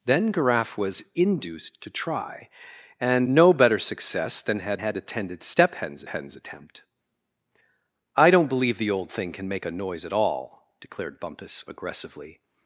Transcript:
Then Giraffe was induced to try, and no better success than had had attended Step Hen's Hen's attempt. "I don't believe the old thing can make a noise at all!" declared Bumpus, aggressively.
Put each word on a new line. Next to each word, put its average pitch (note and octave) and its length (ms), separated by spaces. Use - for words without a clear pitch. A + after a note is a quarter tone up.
Then F#3+ 280
Giraffe B2 440
was G2 260
induced D#3 680
to - 80
try, - 600
and B2+ 300
no E3 260
better A#2+ 260
success - 600
than G#2 180
had G2 220
had G#2 200
attended F2+ 460
Step - 340
Hen's C#2+ 320
Hen's C#2+ 280
attempt. - 460
"I D#3 140
don't F3 180
believe B2+ 300
the G#2 120
old F#2+ 200
thing F#2 220
can G2 160
make G2 180
a E2+ 60
noise F2+ 340
at E2 60
all!" D#2+ 560
declared D2 400
Bumpus, E2+ 460
aggressively. D#2+ 760